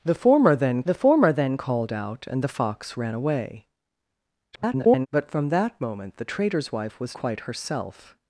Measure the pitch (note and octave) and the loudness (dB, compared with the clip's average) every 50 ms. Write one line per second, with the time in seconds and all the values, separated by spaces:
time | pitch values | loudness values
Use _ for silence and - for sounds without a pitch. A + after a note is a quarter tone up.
0 | _ D#3+ E3 - - A#3+ C#4 D4+ C4+ F3 D3 B2 C#3 B2+ B2 B2 B2+ - F3+ - | _ -2 -2 2 4 4 6 8 6 6 6 4 2 2 0 0 0 -2 -2 4
1 | - C4 D#4 D#4+ A#3+ E3 D3 D3+ C#3 C3 C3+ C3 - C3+ B2 A#2+ A2+ A2+ A2 G#2+ | 4 4 6 6 6 4 4 2 0 -2 -2 -4 -2 -2 -2 -2 -2 -4 -4 -6
2 | G#2 G#2 A2+ B2+ - - B2+ C3 B2 B2 - - B2 G#2+ G#2+ _ - - - B2+ | -6 -8 -8 -10 -10 -6 -4 -4 -4 -4 -2 -2 -2 -2 -4 _ -14 -12 -8 -6
3 | A#2 A2+ A2+ A2+ C3 D3+ D3+ C3 G#2+ - - A2 _ _ _ _ _ _ _ _ | -6 -6 -4 -4 -2 -2 -2 -2 -4 -8 -12 -18 _ _ _ _ _ _ _ _
4 | _ _ _ _ _ _ _ _ _ _ - - - A#3 B3 C3+ B2+ A3+ B3+ C3 | _ _ _ _ _ _ _ _ _ _ -12 -6 -4 -2 -2 2 4 4 4 4
5 | C3 _ - D3 C#3 - - D3+ C#3+ C#3+ D#3+ F3+ G#3 A#3 _ _ C3 A#2 G#2 G2+ | 2 _ -2 -2 -2 -2 -4 -2 -2 0 0 0 0 -2 _ _ -6 -6 -6 -8
6 | G2 G2 - - A#2 - - - G3+ G#3 G3 D#3+ C3+ - - A2 G#2+ A2 - _ | -10 -12 -10 -12 -10 -8 -4 -4 -2 -2 -2 -2 -4 -4 -6 -6 -6 -6 -8 _
7 | B2 B2 - - - B2 A2 G#2 - - A#2 - - - D#3 B2 F#2+ F#2+ - - | -10 -10 -8 -6 -6 -6 -6 -6 -8 -10 -10 -10 -8 -6 -6 -6 -6 -8 -12 -18
8 | - - _ _ _ | -20 -20 _ _ _